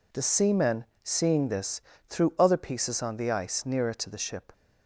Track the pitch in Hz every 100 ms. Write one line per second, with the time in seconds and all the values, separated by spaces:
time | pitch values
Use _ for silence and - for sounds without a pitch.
0 | _ - - - 202 196 131 113 - _
1 | - - 165 156 135 101 - - _ -
2 | _ - 165 - 180 180 - 123 - 120
3 | 120 110 120 110 92 - 131 131 120 110
4 | - 104 - 98 - _ _ _